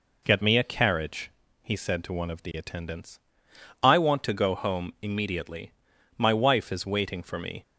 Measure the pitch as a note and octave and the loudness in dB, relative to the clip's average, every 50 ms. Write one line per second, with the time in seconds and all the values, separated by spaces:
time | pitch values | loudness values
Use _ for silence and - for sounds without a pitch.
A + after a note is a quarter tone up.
0 | _ _ _ _ _ - G#2+ G2 G#2+ G#2+ A2+ A#2+ A#2+ - - - B2 G#2+ F2+ D#2+ | _ _ _ _ _ 2 2 4 4 4 4 4 2 0 0 2 2 2 2 0
1 | D#2 D2+ - - - - _ _ _ _ _ _ _ - G#2+ F#2+ - - F#2 E2+ | -2 -6 -8 -12 -14 -14 _ _ _ _ _ _ _ -6 -6 -4 -2 -4 -4 -4
2 | E2+ - F2+ F2 E2+ E2+ E2+ D#2+ _ F#2 D#2+ D#2+ - - - F2 E2+ D#2+ E2 E2+ | -4 -6 -4 -4 -4 -4 -6 -8 _ -10 -10 -8 -10 -10 -10 -10 -8 -8 -10 -10
3 | - - - _ _ _ _ _ _ _ _ - - - - _ - C3 D3 F3 | -12 -18 -20 _ _ _ _ _ _ _ _ -20 -20 -20 -6 _ 6 6 6 6
4 | E3 D3+ C#3+ C#3 - - G#2 G2 G#2 F#2+ F#2 - - G#2 F#2+ F2+ F2+ F2 - _ | 6 2 2 2 0 -4 0 2 2 2 2 0 -2 -2 -2 -2 -4 -6 -10 _
5 | - G#2 G2+ G#2 G#2 G2 F#2 E2+ D2+ - E2 E2+ G2+ - _ _ _ _ _ _ | -8 -6 -4 -4 -4 -4 -4 -6 -6 -8 -12 -12 -12 -14 _ _ _ _ _ _
6 | _ _ _ - A#2 A2 A2 A2 A#2+ C3+ C3+ A#2 - - F#2+ F2+ - G2 G2 G2+ | _ _ _ 2 4 4 4 4 4 4 4 2 0 -4 -8 -6 -4 -2 0 0
7 | G2+ F#2 F#2+ F2 - - - F2 F2 F2 E2 - _ _ _ | 0 -2 -4 -10 -8 -8 -8 -8 -8 -8 -10 -10 _ _ _